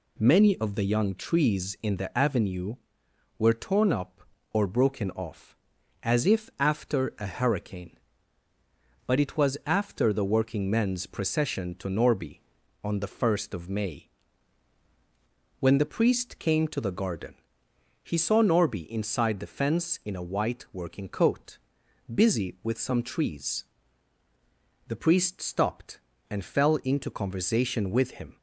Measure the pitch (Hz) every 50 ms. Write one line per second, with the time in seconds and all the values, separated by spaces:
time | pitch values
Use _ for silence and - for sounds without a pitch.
0 | _ _ _ - 107 120 151 196 214 208 185 - 113 104 101 110 98 98 104 107
1 | 107 98 95 - - - 165 170 156 120 101 95 90 95 - _ - 107 101 90
2 | 95 - _ 120 139 147 135 123 107 98 90 90 90 101 113 _ _ _ _ _
3 | _ _ _ _ _ _ _ _ 107 113 113 - - - 190 208 220 202 135 95
4 | 92 - _ _ - _ _ _ _ _ - 107 104 92 101 120 131 135 135 -
5 | 107 95 - - 90 80 - - - - _ _ _ _ _ _ _ _ _ _
6 | - 117 120 123 123 180 220 214 - - _ - 139 151 147 - - _ - 131
7 | 131 120 - - 101 98 - - 127 123 104 87 - - - 90 87 - - _
8 | _ _ _ _ _ _ _ _ _ _ _ _ _ _ _ _ _ _ _ _
9 | _ - 127 139 147 - - - 147 139 131 - _ 147 165 196 202 - - -
10 | 135 113 101 104 101 98 107 113 110 - - 104 98 95 104 113 107 98 95 90
11 | - - - - 98 - - 156 147 - - - 90 90 87 - - 98 95 104
12 | 120 127 117 95 85 73 - _ _ _ _ _ _ _ _ _ - 104 104 101
13 | 98 - - - 127 117 107 98 - - - 90 87 90 98 104 104 92 - -
14 | _ _ _ _ _ _ _ _ _ _ _ _ _ _ _ _ _ _ _ _
15 | _ _ _ _ _ _ _ _ _ _ _ _ 131 131 139 139 147 143 - -
16 | 226 240 247 240 - _ - _ - 165 160 156 160 151 - 131 113 101 90 95
17 | 98 92 87 80 - - - _ _ _ _ _ _ _ _ _ _ _ _ _
18 | _ - 175 165 - - 214 226 226 196 165 175 175 143 - 90 78 - 113 113
19 | 104 - - - 117 113 107 95 - - - - 139 143 160 170 170 - - -
20 | _ 104 98 90 90 87 92 101 107 117 123 - - _ - 92 87 85 - -
21 | 98 95 - - 175 147 98 - _ - - _ _ _ _ _ _ _ _ _
22 | _ - 117 123 220 233 147 117 98 90 90 _ - 113 113 - - - 127 120
23 | 120 - - - 156 113 76 69 - - - - - _ _ _ _ _ _ _
24 | _ _ _ _ _ _ _ _ _ _ _ _ _ _ _ _ _ 127 117 -
25 | - 160 175 185 170 - - - - - - - 151 95 - - - - - _
26 | _ _ _ _ _ _ 104 101 95 - - 143 143 151 156 147 - 131 135 139
27 | - 131 - - 101 95 92 95 87 - 113 117 127 - - 120 101 92 95 123
28 | 135 131 - - 80 69 - _